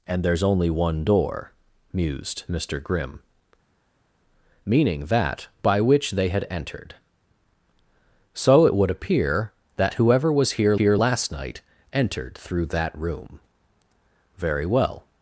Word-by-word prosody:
"And 90 0 -3
there's 85 +1 +1
only 95 -4 +2
one 80 -1 -1
door," 105 +2 0 0.4
mused 80 -7 -4
Mister 80 -3 -5
Grimm, 75 -2 -5 1.5
meaning 70 0 +2
that - - -1
by 100 0 +3
which 140 +6 +3
they 95 -2 0
had 100 +2 -3
entered. 85 -6 -10 1.4
"So 135 +5 +6
it - - +5
would 100 -1 +2
appear 105 +3 -1 0.2
that 95 0 0
whoever 130 +7 +4
was 140 -4 +2
here 105 -1 +3
here 105 0 +4
last 115 +4 +1
night 65 -5 -10 0.3
entered - - -2
through 85 -2 -5
that 80 -2 -3
room. 80 -1 -8 1.0
Very - - -2
well." - - 0
95 Hz, 125 wpm, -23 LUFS, 80-105 Hz, 1.5 s, So